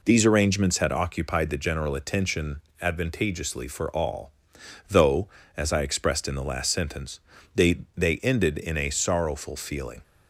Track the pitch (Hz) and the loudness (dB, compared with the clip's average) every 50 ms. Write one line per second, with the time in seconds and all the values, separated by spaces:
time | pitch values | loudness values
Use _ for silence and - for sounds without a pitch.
0 | _ - 117 113 107 113 107 107 101 98 95 98 98 92 87 - 87 73 67 76 | _ 6 6 6 8 6 6 6 6 4 4 2 2 0 2 2 0 0 0 -2
1 | 90 85 - - 78 - - 82 80 78 - 73 - 87 80 80 76 73 69 67 | -2 -2 -4 -6 -4 -2 -2 -2 0 -2 -4 -4 -2 -2 -2 -2 -2 -2 -4 -4
2 | - - - 98 95 90 - 82 76 76 73 76 _ _ _ _ 85 87 82 82 | -6 -4 -2 -2 -2 -2 -2 -4 -4 -6 -8 -10 _ _ _ _ -4 -4 -2 -2
3 | 85 85 - - 110 104 90 90 87 - - 62 62 64 - - 80 - - 80 | -6 -6 -4 -4 -4 -4 -4 -6 -6 -8 -6 -8 -10 -10 -6 -6 -6 -4 -2 -2
4 | 82 62 - - - - _ _ _ _ _ - - - - - _ - 92 90 | -2 -2 -4 -8 -12 -16 _ _ _ _ _ -20 -20 -20 -20 -20 _ 4 6 8
5 | 78 71 69 78 101 - - - - _ _ - 76 78 85 78 73 69 - - | 8 8 6 2 -2 -4 -12 -20 -20 _ _ -6 -2 -2 0 -2 0 -2 -4 -2
6 | - 80 67 - - 71 69 69 67 71 65 65 - - - 95 85 73 - 71 | -2 0 -2 0 -4 -4 -6 -4 -4 -4 -6 -4 -4 -4 -2 -2 -4 -4 -6 -10
7 | 65 - - - _ _ - - - _ _ - 90 87 90 - - _ _ - | -12 -12 -14 -18 _ _ -20 -20 -20 _ _ 4 4 4 4 2 -4 _ _ 0
8 | 90 82 82 - - 127 131 117 92 78 73 - - 82 80 76 71 71 - - | 0 0 0 0 0 0 2 2 2 0 0 -2 -6 -4 -4 -2 -2 -2 -2 -2
9 | - - 90 87 85 78 71 - - 69 69 - - - 73 71 65 58 - - | 0 0 0 0 0 -2 -4 -6 -8 -10 -10 -10 -8 -8 -6 -6 -6 -8 -12 -16
10 | - _ _ _ _ | -20 _ _ _ _